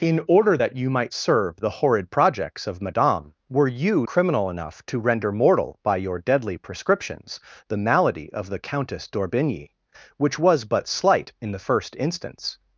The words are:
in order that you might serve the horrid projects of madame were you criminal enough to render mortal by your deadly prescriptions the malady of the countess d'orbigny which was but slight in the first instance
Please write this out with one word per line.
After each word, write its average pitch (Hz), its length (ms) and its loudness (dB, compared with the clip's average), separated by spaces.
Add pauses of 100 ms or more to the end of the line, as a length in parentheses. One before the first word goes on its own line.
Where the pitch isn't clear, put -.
in 165 260 2
order 190 300 6
that 123 220 0
you 127 120 -2
might 127 240 -2
serve 104 440 0
the 104 120 -2 (140)
horrid 110 260 2
projects 123 580 0
of 92 140 -8
madame 95 520 0 (160)
were 135 180 2
you 135 400 0
criminal 147 420 0
enough 85 380 -10
to 127 120 -4
render 110 320 0
mortal 107 520 2
by 104 120 2
your 95 220 -4
deadly 113 400 0
prescriptions - 840 -4 (280)
the 101 100 -2
malady 107 560 0
of 98 160 -8
the 98 80 -6
countess 123 500 -8
d'orbigny 104 680 -2 (420)
which 143 220 0
was 156 260 4
but 104 220 0
slight - 520 0
in 107 120 -6
the 95 80 -6
first - 380 -2
instance - 600 -6 (200)